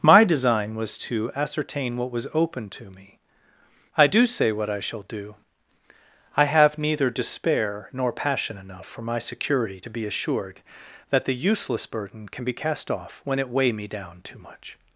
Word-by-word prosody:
My 205 +2 +11
design 120 - +2
was 110 -1 -2
to 115 -1 -2
ascertain 145 -3 -3
what 125 +1 -4
was 120 -1 -3
open 155 -9 -1
to 105 +2 -10
me. 95 +1 -22 0.8
I 150 - +8
do 225 +10 +6
say 235 - +4
what 105 0 -3
I 100 -1 -2
shall 110 +2 -4
do. 105 0 -10 1.0
I 145 - +7
have 150 0 +5
neither 150 -3 +1
despair 105 -3 0
nor 125 -2 -2
passion; 140 -6 -2
enough 95 -2 -15
for - - -13
my 120 +1 -3
security 120 -5 -1
to 105 - -12
be 115 -1 -6
assured 105 - -2 0.5
that - - +2
the 130 - 0
useless 195 - 0
burden 105 -1 -9
can 125 +5 -9
be 125 - -1
cast 155 +4 -2
off - - -7
when 135 -1 -1
it 135 -2 -1
weigh 130 -1 +2
me 105 -1 -7
down 90 -5 -10
too - - -10
much. - - -16
120 Hz, 180 wpm, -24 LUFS, 105-145 Hz, 1.0 s, My